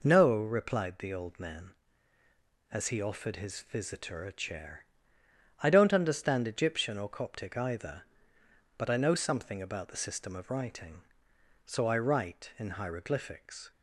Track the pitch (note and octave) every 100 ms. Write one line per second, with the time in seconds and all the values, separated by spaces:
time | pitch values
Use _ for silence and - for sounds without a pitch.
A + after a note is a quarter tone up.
0 | C#3 F3+ D#3 A2 G#2+ A2+ - A#2 F#2 F2+
1 | G2 F#2+ F2 - E2+ D#2+ F#2 - _ _
2 | _ _ _ _ _ _ _ A2 - A2+
3 | G2+ G2 A2+ F2+ G2+ - - A#2 F#2+ -
4 | - E2+ F#2+ - - D#2+ D2+ D#2 - _
5 | _ _ _ _ _ _ D3+ F#3 G3+ G3
6 | E3 D3 - C3 A2+ G#2+ D#3+ - - G#2
7 | G#2 - B2 - G2+ A#2+ B2+ A#2 D#2+ D#2
8 | - _ _ _ _ _ _ - A#2 A#2+
9 | C#3+ E3+ - C3 - G2 F#2 G2+ F2 -
10 | - - G2 F#2 - C3 B2 - E2 D#2+
11 | - _ _ _ _ _ - - A2+ A2+
12 | A#2+ C#3+ F2+ - - - G#2+ F#2 F#2+ E2+
13 | - C#3+ - - - - - _